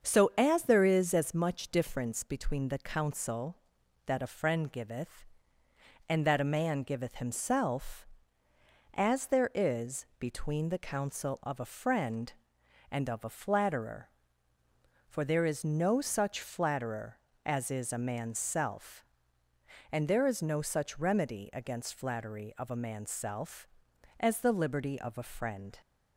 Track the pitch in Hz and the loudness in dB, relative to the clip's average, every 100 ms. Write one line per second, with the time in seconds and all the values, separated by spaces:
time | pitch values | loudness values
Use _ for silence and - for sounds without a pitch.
0 | - 220 202 - 269 339 - 214 190 190 | 4 6 6 6 4 4 6 6 8 6
1 | 175 175 151 165 175 - - 175 160 - | 4 2 2 0 0 -2 0 0 0 -2
2 | 117 110 - 135 - 143 135 135 - 160 | -4 -4 -6 -4 -2 0 -2 -4 -4 -2
3 | 151 - - 113 139 - _ _ _ _ | -2 -2 -4 -4 -6 -10 _ _ _ _
4 | - 131 127 - 156 165 151 123 107 117 | -4 -2 -2 -2 0 0 -2 -6 -8 -8
5 | 170 - - - _ _ _ _ - - | -8 -12 -20 -20 _ _ _ _ -20 -20
6 | - 160 151 143 143 151 165 143 131 135 | -2 2 4 4 4 2 2 0 -2 -4
7 | 123 - 123 - - 262 190 127 - - | -4 -4 -4 -4 0 2 2 -2 -6 -12
8 | - - _ _ _ _ _ _ _ - | -16 -20 _ _ _ _ _ _ _ 0
9 | 202 269 - 262 247 - 175 120 117 135 | 2 2 4 4 4 2 2 2 -4 -8
10 | - _ 123 - 147 151 160 180 - 139 | -12 _ -6 -2 -2 0 0 -2 -4 -4
11 | 139 - 143 135 139 131 117 - 254 247 | -4 -4 -6 -4 -6 -6 -8 -4 0 2
12 | 127 113 120 - _ _ _ _ - 139 | 0 -4 -6 -12 _ _ _ _ -6 -4
13 | 131 113 117 - - 202 202 135 113 113 | -2 -4 -6 -8 0 2 4 0 -4 -10
14 | - _ _ _ _ _ _ _ _ _ | -14 _ _ _ _ _ _ _ _ _
15 | _ - 143 165 165 147 156 151 175 247 | _ -4 2 4 2 0 0 2 4 4
16 | - - 202 - - - 165 143 117 107 | 2 0 0 -2 -10 0 2 2 -2 -4
17 | 113 - _ _ - 143 127 135 120 120 | -8 -14 _ _ -2 0 0 -4 -2 -2
18 | 123 120 113 113 - 165 135 101 - - | -2 -2 -4 -4 -2 0 0 -4 -14 -20
19 | _ _ _ _ _ _ _ - - 156 | _ _ _ _ _ _ _ -20 -6 -2
20 | 151 214 277 233 156 151 151 160 143 147 | 2 4 4 2 0 -2 0 -2 -2 -2
21 | 170 208 147 107 101 - 127 120 - - | 2 2 2 -4 -8 -10 -6 -6 -6 -6
22 | 131 117 110 107 107 - 117 120 117 107 | -4 -4 -6 -8 -10 -10 -6 -4 -4 -6
23 | 104 - 110 104 151 - - - _ _ | -8 -6 -4 -6 -8 -12 -20 -20 _ _
24 | - - 226 220 247 202 156 139 139 139 | -20 0 0 2 2 2 0 0 -4 -4
25 | 120 123 120 - 117 98 98 - _ _ | -6 -8 -10 -6 -6 -6 -12 -16 _ _
26 | _ | _